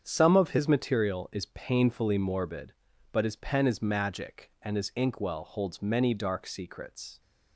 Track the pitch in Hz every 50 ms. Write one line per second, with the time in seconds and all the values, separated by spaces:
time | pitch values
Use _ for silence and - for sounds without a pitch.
0 | _ - - - 160 165 185 196 180 - - 165 147 147 151 131 - - 135 117
1 | 107 101 92 92 85 - - 101 - _ _ - - - 127 123 123 123 - -
2 | 117 107 101 98 98 95 92 95 92 82 82 73 65 - _ _ _ _ _ _
3 | - - - 110 107 113 - _ - - - 139 139 131 113 - 113 104 104 104
4 | 101 101 92 - - - _ - - _ _ _ - 107 107 104 101 - _ 120
5 | 127 131 123 - 101 92 80 78 87 - - 107 101 92 82 - 101 101 113 123
6 | 127 123 117 101 107 95 92 87 - - - - 92 - - - - - _ -
7 | - - - _ _ _ _ _ _ _ _